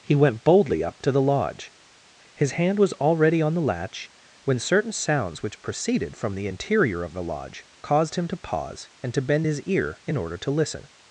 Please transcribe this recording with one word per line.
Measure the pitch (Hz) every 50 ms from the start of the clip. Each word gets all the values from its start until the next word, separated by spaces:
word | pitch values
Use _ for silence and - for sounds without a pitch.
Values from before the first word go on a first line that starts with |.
He | _ - 151
went | 143 143 143 110 113 -
boldly | 147 175 202 185 127 92 80 78
up | 85 - _
to | - 147
the | 127 139
lodge. | 135 139 139 135 95 67 - - - - - _ - - - _ _ _ _ - - - _
His | - 147 135
hand | - - 170 185 196 208
was | 202 175 -
already | - 139 151 170 160 156 160 165 160
on | 156 156 165
the | 175
latch, | 160 120 90 85 87 95 - - - - - - - - - - -
when | 139 131 123
certain | - - 175 202 214 226
sounds | 208 - - - 151 139 107 87 80 -
which | - 107 - -
proceeded | - - - - - - 254 208 98 76 71
from | - - 107 98
the | 95 101
interior | 101 92 - - - 208 220 180 117 90 87
of | 87 82
the | 76 92
lodge | 87 82 78 71 67 69 - - - - - -
caused | - - 147 151 165 156 -
him | 185 175 165
to | 196
pause | - - - - 78 69 67 - - - - _ _
and | - 123
to | 120 143
bend | 131 135 147 151 160
his | 156 151 143 -
ear | 180 196 156 82 73 - - _
in | - 160
order | 123 87 82 85
to | 92 - 139
listen. | 139 160 151 - - 73 - - - - - _